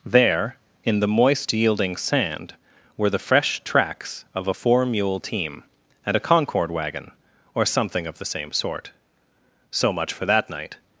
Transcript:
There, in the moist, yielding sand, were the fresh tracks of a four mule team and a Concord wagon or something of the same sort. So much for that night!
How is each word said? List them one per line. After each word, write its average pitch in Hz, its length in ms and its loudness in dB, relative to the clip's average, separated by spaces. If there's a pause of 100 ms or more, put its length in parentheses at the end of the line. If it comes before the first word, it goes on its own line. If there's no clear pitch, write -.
There, 107 520 2 (260)
in 107 160 2
the 101 80 2
moist, 120 460 2
yielding 107 420 0
sand, 90 600 -4 (420)
were 104 120 4
the 95 100 6
fresh - 440 2
tracks - 720 -2
of 92 140 -2
a 95 60 0
four 123 340 2
mule 101 340 -2
team 78 440 -8 (420)
and 104 100 0
a 107 60 2
Concord 131 500 2
wagon 76 420 -6 (420)
or 113 120 0
something 98 400 -2
of 80 120 -10
the - 60 -10
same 73 280 -8
sort. - 400 -6 (800)
So 107 220 0
much 82 200 -4
for - 140 -6
that 107 240 0
night! 76 260 -12 (240)